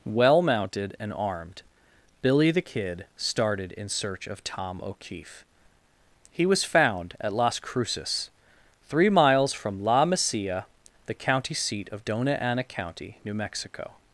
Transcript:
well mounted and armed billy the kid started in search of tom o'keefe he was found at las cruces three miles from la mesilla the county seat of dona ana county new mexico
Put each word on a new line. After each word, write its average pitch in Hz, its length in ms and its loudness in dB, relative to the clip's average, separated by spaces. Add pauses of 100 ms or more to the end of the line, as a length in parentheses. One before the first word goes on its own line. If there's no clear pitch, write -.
well 123 380 6
mounted 101 580 -2
and 104 140 -6
armed 90 480 -6 (600)
billy 147 300 4
the 175 100 0
kid 92 460 -6 (100)
started 104 580 -2
in 101 160 -10
search - 380 -6
of 95 160 -12
tom 92 380 -8
o'keefe - 640 -12 (880)
he 170 140 2
was 190 180 4
found 104 560 2
at 104 140 -2
las 120 260 2
cruces - 680 -4 (580)
three 170 220 4
miles 139 420 6
from 98 320 -6
la 127 220 6
mesilla 98 600 -2 (400)
the 113 80 -6
county 135 400 -2
seat - 380 -6
of 104 140 -12
dona 120 260 0
ana 123 320 -2
county - 640 -10
new 104 80 -6
mexico - 680 -8 (140)